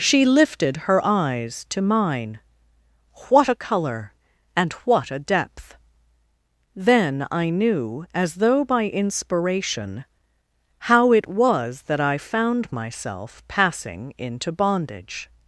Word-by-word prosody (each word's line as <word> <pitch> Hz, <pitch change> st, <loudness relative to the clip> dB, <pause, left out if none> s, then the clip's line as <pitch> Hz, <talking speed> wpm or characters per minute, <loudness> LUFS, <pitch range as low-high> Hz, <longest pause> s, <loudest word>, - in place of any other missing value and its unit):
She 275 Hz, -2 st, +5 dB
lifted 260 Hz, -, +3 dB
her 190 Hz, 0 st, +5 dB
eyes 135 Hz, -, -1 dB
to -, -, -4 dB
mine. 160 Hz, -, -1 dB, 0.9 s
What 270 Hz, 0 st, +6 dB
a 250 Hz, -, +3 dB
color! 135 Hz, -, -4 dB, 0.4 s
and 175 Hz, -2 st, +1 dB, 0.2 s
what 235 Hz, -, +2 dB
a 135 Hz, -, -6 dB
depth. 145 Hz, -, -3 dB, 1.0 s
Then 185 Hz, -, +2 dB
I 170 Hz, 0 st, -1 dB
knew, 165 Hz, -, -2 dB
as 180 Hz, -3 st, -1 dB
though 235 Hz, +8 st, +3 dB
by 250 Hz, -5 st, 0 dB
inspiration, 180 Hz, -, -3 dB, 0.8 s
how 240 Hz, +1 st, +6 dB
it 220 Hz, -2 st, +5 dB
was 175 Hz, -, 0 dB
that 150 Hz, -1 st, -1 dB
I 145 Hz, -1 st, +1 dB
found 230 Hz, +7 st, -2 dB
myself 115 Hz, -4 st, -10 dB
passing 140 Hz, -, -1 dB
into 125 Hz, +7 st, -7 dB
bondage. 165 Hz, -, -3 dB
175 Hz, 115 wpm, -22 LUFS, -, 1.0 s, What